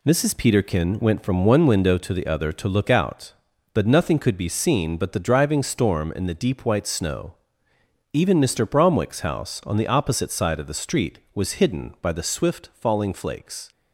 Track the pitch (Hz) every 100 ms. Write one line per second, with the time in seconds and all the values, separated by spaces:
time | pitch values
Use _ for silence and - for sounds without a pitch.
0 | 139 170 220 - 120 104 - 95 85 104
1 | 113 101 - 90 95 135 160 101 92 90
2 | - 90 76 78 78 - 104 98 101 120
3 | 67 - - _ _ _ _ 113 104 147
4 | 175 156 135 92 85 - - 120 80 82
5 | 92 101 90 127 143 151 127 - 117 80
6 | 78 73 90 82 123 127 117 104 - -
7 | 85 60 - _ _ _ _ _ _ _
8 | _ 143 185 175 131 - 107 143 180 131
9 | 73 - 85 58 - - - 104 110 131
10 | - 123 - - 87 76 73 73 - 170
11 | 90 - _ - 98 - 180 80 58 -
12 | 87 82 - - 170 - - _ 113 107
13 | 101 87 87 - - - - _ _